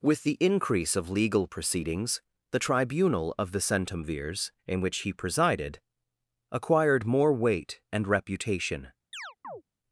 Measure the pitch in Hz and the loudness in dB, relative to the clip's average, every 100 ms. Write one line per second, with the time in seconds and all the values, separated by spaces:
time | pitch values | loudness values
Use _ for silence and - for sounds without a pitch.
0 | 143 151 147 147 185 196 - 104 80 98 | 2 2 0 2 2 2 2 0 2 -2
1 | 85 98 110 104 90 - 80 92 80 85 | 0 2 4 2 0 -4 -2 -2 -2 -2
2 | 117 - _ _ _ 127 - 127 127 147 | -2 -6 _ _ _ -4 0 0 0 2
3 | 185 104 80 - 95 98 - 101 90 87 | 2 2 -2 -2 -2 -2 0 0 0 -4
4 | 78 73 73 95 - _ - 92 92 - | -4 -4 -4 -6 -8 _ -4 -2 0 -2
5 | 104 - 92 113 170 107 73 - _ _ | -6 -4 -4 2 2 2 -6 -10 _ _
6 | _ _ _ _ _ 123 - 160 156 135 | _ _ _ _ _ -8 2 4 4 2
7 | 110 131 151 131 117 92 - - _ 107 | 2 2 4 4 2 2 -4 -18 _ -4
8 | 98 101 - 95 - 92 - 76 67 _ | 2 0 0 -6 -2 -2 -2 -6 -10 _
9 | _ - - - 880 494 _ _ _ | _ -14 -14 -16 -14 -14 _ _ _